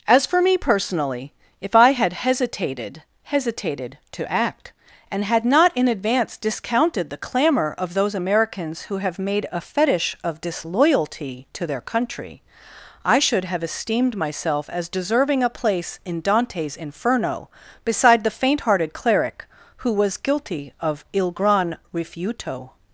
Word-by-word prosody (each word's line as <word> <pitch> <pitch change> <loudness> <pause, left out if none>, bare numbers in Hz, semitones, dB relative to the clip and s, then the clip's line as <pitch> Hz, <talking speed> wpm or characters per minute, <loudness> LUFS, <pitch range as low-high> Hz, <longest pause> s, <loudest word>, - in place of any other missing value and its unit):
As 255 +4 +7
for 360 0 +2
me 370 +1 +5
personally, 145 - -1 0.3
if 200 +4 -5
I 235 +3 +10
had 230 -10 +1
hesitated 195 - -3 0.2
hesitated 260 -6 -3
to - - -7
act, - - -2 0.4
and 200 0 -2
had 230 +2 +1
not 310 +8 +7
in 250 0 +4
advance 230 +1 0
discounted 215 - 0
the 145 - -10
clamor 255 - +1
of 180 -1 -5
those 200 +2 0
Americans 190 -4 0
who 200 - -6
have 190 -2 -4
made 200 +2 -1
a 175 - -4
fetish 270 - +1
of 165 -2 -5
disloyalty 165 - 0
to 175 - -5
their 140 -6 -5
country, 235 +2 -5 0.6
I 255 - +5
should 225 -9 +3
have 175 -2 -4
esteemed 225 +8 -1
myself 150 -2 -3
as 175 -1 -4
deserving 245 +10 +1
a 240 - +3
place 200 -8 -2
in 170 -2 -5
Dante's 200 - 0
inferno 220 - -2 0.3
beside 230 0 +6
the 220 -2 0
faint 270 +5 +1
hearted 175 -8 +1
cleric 235 - 0 0.3
who 245 -2 -2
was 205 -2 +1
guilty 190 - -3
of 155 -2 -3
"il 190 -2 +1
gran 185 -2 +2 0.2
rifiuto." 170 - -6
200 Hz, 145 wpm, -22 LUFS, 170-240 Hz, 0.6 s, I